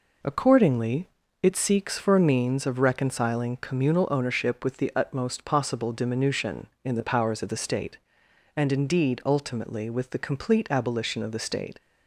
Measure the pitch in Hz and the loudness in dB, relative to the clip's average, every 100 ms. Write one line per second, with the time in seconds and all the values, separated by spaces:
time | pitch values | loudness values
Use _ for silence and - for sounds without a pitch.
0 | _ _ 143 - 254 262 185 120 113 135 | _ _ -8 0 6 6 6 2 -2 -4
1 | 185 _ _ _ 185 - - 202 - - | -6 _ _ _ 0 0 0 0 0 -4
2 | - 196 165 131 123 135 135 127 131 127 | 2 6 6 4 2 0 -2 2 2 2
3 | 139 - 120 117 120 120 - 131 139 170 | -2 0 -2 0 -4 -6 -6 0 2 2
4 | - 139 123 - 123 - 135 - 135 - | 0 0 0 0 -2 -2 -6 -2 -2 0
5 | - 135 127 - - 147 135 120 120 117 | -2 -4 -4 -6 0 0 0 -4 -4 -2
6 | 123 123 139 135 107 65 - _ 131 117 | -2 2 0 0 -4 -8 -12 _ -2 -2
7 | - 123 113 110 104 110 - 101 - - | 0 0 0 -2 -4 -6 -4 -4 -4 -14
8 | _ _ _ _ _ - 143 135 139 175 | _ _ _ _ _ -2 0 0 2 2
9 | 139 120 - 143 - 117 - 113 110 120 | 2 0 0 0 0 -8 -6 -6 -4 -4
10 | 123 123 - 139 - 220 220 135 120 117 | -4 -6 -4 -6 2 2 2 -2 0 -4
11 | 110 120 110 110 - 104 95 - _ _ | -4 -6 -6 -6 -6 -6 -6 -12 _ _